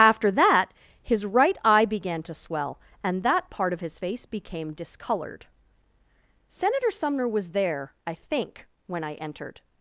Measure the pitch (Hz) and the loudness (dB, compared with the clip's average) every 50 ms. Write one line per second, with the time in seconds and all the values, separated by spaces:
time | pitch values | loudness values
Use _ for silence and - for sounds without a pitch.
0 | 220 220 220 - - 202 185 233 339 427 285 180 196 - _ _ - - - _ | 6 6 4 4 0 0 4 4 4 6 6 4 2 0 _ _ -20 -20 -20 _
1 | _ - 240 208 202 202 196 247 269 349 392 - - 220 214 214 226 196 214 202 | _ 0 0 0 0 2 4 4 4 4 2 2 4 6 6 6 6 4 0 -4
2 | - 185 170 160 156 - 160 - - - 165 151 143 135 135 _ _ - - _ | -4 -4 -6 -6 -6 -8 -10 -10 -8 -4 -4 -4 -4 -4 -6 _ _ -20 -16 _
3 | - 190 180 185 185 240 311 370 339 _ - - 196 180 180 165 175 160 - - | -2 -2 -2 0 2 2 2 0 -2 _ -4 -2 -2 -2 -2 -4 -6 -8 -8 -6
4 | 190 175 226 247 - _ - 208 _ - 175 165 160 156 151 - 170 - - _ | -6 -6 -6 -6 -8 _ -10 -10 _ -8 -8 -8 -6 -8 -8 -10 -10 -12 -12 _
5 | - - 226 175 143 117 - - - _ _ _ _ _ _ _ _ _ _ _ | -4 -2 -2 -2 -2 -8 -12 -14 -20 _ _ _ _ _ _ _ _ _ _ _
6 | _ _ _ _ _ _ _ _ _ _ - - 349 370 508 554 523 466 - - | _ _ _ _ _ _ _ _ _ _ -8 -2 0 0 0 2 0 0 0 0
7 | 311 294 285 269 247 240 214 214 190 170 160 202 196 175 156 139 139 - _ _ | -2 -2 0 0 0 0 0 -2 -2 -2 -2 0 0 0 0 -4 -6 -8 _ _
8 | _ 170 165 _ _ _ 311 277 196 - _ - - _ _ _ _ - 180 170 | _ -10 -10 _ _ _ -2 -2 -2 -4 _ -20 -20 _ _ _ _ -6 -4 -4
9 | 160 151 151 - 156 151 147 - 147 - - - _ _ _ _ | -4 -4 -6 -6 -8 -8 -8 -8 -12 -12 -12 -16 _ _ _ _